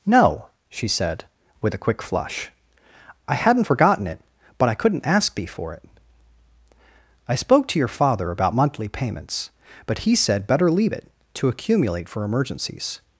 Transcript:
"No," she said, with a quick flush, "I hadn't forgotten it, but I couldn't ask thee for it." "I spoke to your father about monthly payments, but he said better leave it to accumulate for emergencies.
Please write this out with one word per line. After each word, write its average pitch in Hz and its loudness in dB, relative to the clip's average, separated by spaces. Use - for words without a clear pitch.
"No," 202 4
she - -6
said, - -4
with 107 0
a - -10
quick - -2
flush, - -6
"I 135 -2
hadn't 240 2
forgotten 151 2
it, 90 -8
but 123 4
I 117 0
couldn't 208 -2
ask 190 0
thee 98 -4
for 82 -10
it." 80 -16
"I 123 0
spoke 269 4
to - -2
your 127 2
father 98 0
about 92 0
monthly 123 0
payments, 98 -8
but 110 -4
he 226 2
said 101 0
better 160 2
leave 190 0
it - -10
to - -2
accumulate 120 0
for 107 -6
emergencies. - -4